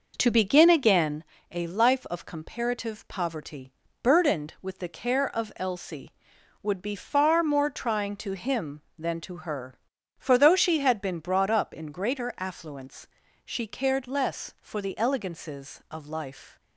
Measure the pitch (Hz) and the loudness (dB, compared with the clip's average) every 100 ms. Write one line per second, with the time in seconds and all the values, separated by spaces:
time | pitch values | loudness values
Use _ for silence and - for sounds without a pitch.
0 | _ - 240 220 196 285 339 330 196 190 | _ 0 2 4 6 8 8 8 6 4
1 | 156 151 - _ _ 175 170 190 240 262 | 2 -2 -8 _ _ -6 -6 2 2 2
2 | - 175 - 165 160 - 240 247 233 214 | -4 -8 -6 -10 -10 -4 -4 -4 -6 -8
3 | _ - 170 165 - 143 131 _ _ _ | _ -4 -4 -4 -10 -12 -14 _ _ _
4 | 233 320 320 170 151 - 190 - 175 - | 4 4 4 0 -4 -8 -10 -6 -8 -4
5 | 240 262 285 - 214 - 185 180 - 147 | -2 0 0 -4 -6 -4 -4 -4 -8 -12
6 | 175 _ _ _ _ _ 208 190 208 208 | -12 _ _ _ _ _ -4 -2 -4 -8
7 | - 294 302 330 320 285 285 - 240 214 | 0 2 4 4 2 2 0 -2 -2 0
8 | 202 202 202 190 190 254 156 151 _ - | -2 -4 -8 -6 -2 -2 -2 -8 _ -6
9 | 165 165 - 175 165 143 127 _ _ _ | -4 -4 -6 -10 -6 -6 -6 _ _ _
10 | _ _ - 247 294 359 - 320 269 220 | _ _ 2 6 8 6 2 2 2 0
11 | 190 175 175 185 196 220 - - 156 151 | -2 -4 -2 0 2 2 0 -8 -10 -4
12 | 208 269 247 - 185 - 160 139 131 - | -4 -2 -6 -6 -8 -8 -12 -12 -12 -16
13 | - _ _ _ - - 220 - 269 269 | -20 _ _ _ -10 -8 -6 -2 0 0
14 | 247 277 233 - - _ - 208 196 - | -2 -2 -2 -4 -14 _ -8 -4 -4 0
15 | 240 269 190 165 - 139 139 - _ 156 | 0 0 -4 -8 -10 -10 -12 -20 _ -12
16 | 147 156 139 - - _ _ | -8 -6 -6 -12 -20 _ _